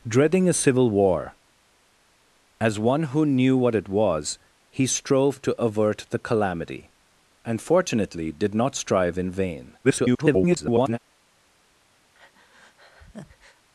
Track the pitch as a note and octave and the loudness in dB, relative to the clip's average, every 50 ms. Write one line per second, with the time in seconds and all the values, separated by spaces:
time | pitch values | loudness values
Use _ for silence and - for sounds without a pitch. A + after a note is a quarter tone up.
0 | _ A#2 A2 B2+ D3 D#3 D#3+ F#3+ F#3 F3+ D#3+ - - D3 B2+ B2+ B2+ A#2 G2+ G2 | _ 2 2 4 4 4 4 2 2 2 2 2 2 2 4 4 2 4 4 4
1 | G2 F#2+ F2 D2+ B1 B1+ - _ _ _ _ _ _ _ _ _ _ _ _ _ | 4 4 2 0 -4 -8 -16 _ _ _ _ _ _ _ _ _ _ _ _ _
2 | _ _ _ _ _ _ _ _ _ _ _ _ G#2+ A#2 G2+ G#2 G#2+ A#2 C3+ D3+ | _ _ _ _ _ _ _ _ _ _ _ _ -2 -2 -2 0 0 0 0 0
3 | E3 C3+ B2 D#3 D#3 D3 C3+ B2+ B2+ C3 C3 B2+ B2 A#2+ A2+ G#2 E2+ G2 F#2+ G#2 | -2 -2 -2 0 0 2 2 2 2 2 2 2 2 2 0 0 -2 -2 -2 0
4 | A2 G2 E2 D2+ D2 - - _ _ _ _ _ _ _ _ - C3 B2 - - | 0 2 0 -2 -4 -8 -12 _ _ _ _ _ _ _ _ -4 -2 -2 -2 -6
5 | _ - C#3+ C3 C3+ C#3+ C3 - - C3 A#2 - B2 A2+ G#2 A2 G#2+ G#2+ G#2 - | _ 0 0 2 2 0 -2 -2 -6 -6 -4 -2 -4 -2 0 0 0 0 -2 -4
6 | - _ - A2+ - - A#2+ G#2+ G#2 F#2+ F2+ E2+ D#2+ - C2 - - - _ _ | -8 _ -8 -8 -4 -2 -2 0 0 -2 -4 -6 -8 -10 -12 -16 -16 -20 _ _
7 | _ _ _ _ _ _ _ _ _ A#2 A2+ G#2+ - - D#3 F#3 F3+ - C#3 A2+ | _ _ _ _ _ _ _ _ _ -8 -8 -8 -2 2 2 2 2 0 -2 -2
8 | F#2+ - - E2+ E2 D#2+ D2+ D2+ G#2 G2+ G2+ A2 A#2 C#3 - - - - A2+ F#2+ | -2 -4 -6 -8 -8 -8 -4 -4 -4 -2 0 -2 -2 -2 -4 -8 -4 0 0 2
9 | F2+ F2 D#2+ F2+ F2+ F#2 F2 F#2+ F#2+ F2+ D#2+ C2 B1+ - - _ - C3 - - | 2 0 -2 -4 -6 -6 -4 -4 -4 -4 -6 -10 -14 -20 -20 _ 0 0 0 2
10 | B2 A#2+ B2 - D3+ D#3 C3+ F#3+ F#3 F3 F3 - D3+ - A#2 A#2 B2+ C#3 A2+ A#2 | 0 0 0 2 2 2 2 4 2 2 0 0 0 0 2 2 2 0 -2 -6
11 | _ _ _ _ _ _ _ _ _ _ _ _ _ _ _ _ _ _ _ _ | _ _ _ _ _ _ _ _ _ _ _ _ _ _ _ _ _ _ _ _
12 | _ _ _ _ - - _ _ _ _ _ - - - _ _ - - _ - | _ _ _ _ -20 -20 _ _ _ _ _ -20 -20 -20 _ _ -20 -20 _ -20
13 | - - - A3 D#3 _ - _ - - _ _ _ _ | -20 -20 -20 -20 -20 _ -20 _ -20 -20 _ _ _ _